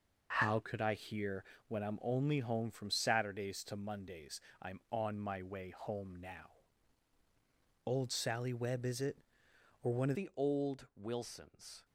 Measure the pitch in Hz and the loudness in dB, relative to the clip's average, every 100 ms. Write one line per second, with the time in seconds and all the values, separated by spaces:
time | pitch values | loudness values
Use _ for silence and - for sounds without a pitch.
0 | _ _ _ - 110 110 - 107 110 104 | _ _ _ 4 6 4 0 0 2 0
1 | - 107 101 95 - - _ 110 104 107 | -4 -2 -2 -2 -8 -20 _ -2 0 -2
2 | 120 127 143 147 117 113 113 - 104 - | 0 2 4 2 2 0 0 -4 0 2
3 | - 113 104 98 98 92 - 101 101 101 | 4 4 2 -2 -4 -4 -6 -6 -4 -4
4 | 95 85 69 - - - 92 95 _ 113 | -6 -10 -10 -12 -12 -12 -10 -10 _ 0
5 | 107 104 101 95 92 98 92 - - 101 | 0 0 -2 -2 -4 -6 -6 -8 -4 -4
6 | 98 90 92 87 82 - _ _ _ _ | -4 -8 -10 -10 -14 -20 _ _ _ _
7 | _ _ _ _ _ _ _ _ - 131 | _ _ _ _ _ _ _ _ 0 2
8 | 123 - 127 117 127 120 120 127 123 123 | 2 0 0 0 0 0 0 0 0 0
9 | 139 - - _ _ - - _ 127 120 | -2 -2 -14 _ _ -20 -20 _ 0 4
10 | 135 135 196 - 143 143 143 131 - - | 4 2 0 2 4 4 2 0 -8 -8
11 | 104 120 113 - 76 - - - _ | -2 -2 -2 -10 -14 -16 -16 -16 _